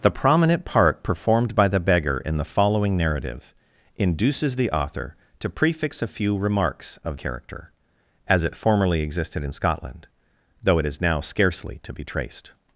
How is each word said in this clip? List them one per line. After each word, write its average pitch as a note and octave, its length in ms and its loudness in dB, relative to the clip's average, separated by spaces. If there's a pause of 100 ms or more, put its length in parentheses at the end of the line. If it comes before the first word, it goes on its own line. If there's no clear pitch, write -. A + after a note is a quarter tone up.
The G2+ 100 2
prominent E3 540 2
part F#2 380 4
performed A2+ 500 0
by G#2 140 4
the F#2+ 120 2
Beggar E2+ 460 2
in D#2 120 -2
the D2+ 80 0
following G#2 520 0
narrative, D2 560 -2 (440)
induces G#2+ 580 0
the B2 160 0
author C#2+ 440 -4 (240)
to G2+ 100 -4
prefix D#3 520 -2
a A#2 60 -2
few G#2 280 0
remarks G2 720 -2
of D2+ 120 -4
character, - 560 -10 (560)
as F2+ 160 2
it D#2+ 100 -2
formerly F#2+ 480 2
existed D2+ 420 -4
in C#2+ 80 -4
Scotland, C#2+ 540 -4 (560)
though F#2+ 160 4
it D2+ 80 2
is D2 160 -4
now E2 180 2
scarcely - 600 -2
to - 100 -12
be C#2 120 -10
traced. - 480 -8 (240)